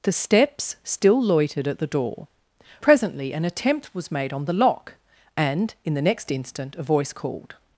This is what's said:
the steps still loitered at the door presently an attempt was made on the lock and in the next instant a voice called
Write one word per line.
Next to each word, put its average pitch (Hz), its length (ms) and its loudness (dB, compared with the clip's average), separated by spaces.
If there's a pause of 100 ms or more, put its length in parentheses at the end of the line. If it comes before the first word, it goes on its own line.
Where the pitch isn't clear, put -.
the 196 80 0
steps - 720 0
still 214 380 2
loitered 151 460 0
at 143 100 -4
the 160 100 -4
door 127 400 -4 (500)
presently 143 560 2
an 156 100 -2
attempt 269 500 -2
was 175 180 -8
made 135 200 -4
on 139 140 -6
the 170 80 -2
lock - 400 0 (440)
and 156 360 0 (120)
in 156 100 -2
the 139 60 -2
next 160 300 0
instant 135 440 -8
a 160 80 -10
voice 143 300 0
called - 420 -10 (220)